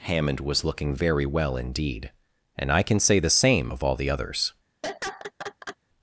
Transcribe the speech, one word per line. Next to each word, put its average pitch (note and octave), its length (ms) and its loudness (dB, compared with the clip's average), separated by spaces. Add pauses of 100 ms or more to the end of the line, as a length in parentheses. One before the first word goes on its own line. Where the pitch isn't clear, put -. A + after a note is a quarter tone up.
Hammond D2 340 0
was C#2 240 -2
looking D2 320 -2
very C#2+ 320 0
well C#2 320 0
indeed, B1+ 520 -4 (460)
and C2+ 160 -2
I F2 100 4
can G#2 180 2
say G2+ 200 4
the D#2+ 80 0
same E2+ 420 4
of - 140 -6
all C2+ 120 2
the C#2 140 -2
others. - 440 -4 (1500)